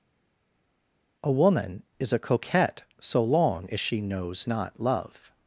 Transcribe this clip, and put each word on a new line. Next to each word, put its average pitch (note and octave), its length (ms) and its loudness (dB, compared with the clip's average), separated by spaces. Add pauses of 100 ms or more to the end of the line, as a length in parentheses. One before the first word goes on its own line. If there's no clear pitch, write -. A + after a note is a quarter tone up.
(1200)
A C#3+ 120 0
woman C3 500 2 (160)
is B2+ 140 -2
a A#2 60 2
coquette - 680 0 (160)
so - 200 2
long A2+ 520 0
as G#2+ 80 -2
she A2 220 -2
knows F#2 440 -4
not A2+ 340 -4
love. - 520 -4 (140)